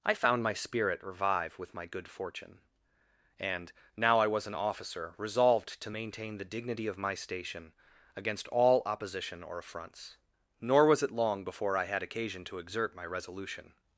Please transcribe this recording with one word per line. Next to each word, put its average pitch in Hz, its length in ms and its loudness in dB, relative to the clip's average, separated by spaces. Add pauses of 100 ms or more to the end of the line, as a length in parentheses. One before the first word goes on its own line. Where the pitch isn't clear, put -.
I 208 120 2
found 120 260 4
my 110 120 0
spirit 101 500 -2
revive 92 560 -2
with 90 160 -10
my 87 100 -8
good 90 240 -10
fortune; - 520 -10 (760)
and, 90 340 -6 (240)
now 113 220 6
I 110 80 6
was 107 220 0
an 101 80 -6
officer, 90 600 -4
resolved 110 640 4
to 107 120 -8
maintain 110 480 -8
the 95 100 -8
dignity 113 400 -4
of 95 100 -4
my 98 180 -2
station, 90 580 -8 (420)
against 101 320 -4
all 123 380 6
opposition 95 580 -6
or 85 160 -10
affronts; - 560 -14 (460)
nor 135 240 8
was 151 180 6
it - 80 -2
long 110 320 0
before 95 320 -2
I 92 80 2
had 95 180 -2
occasion 95 440 -6
to 92 140 -10
exert 101 360 -6
my 87 100 -12
resolution. 90 680 -8 (240)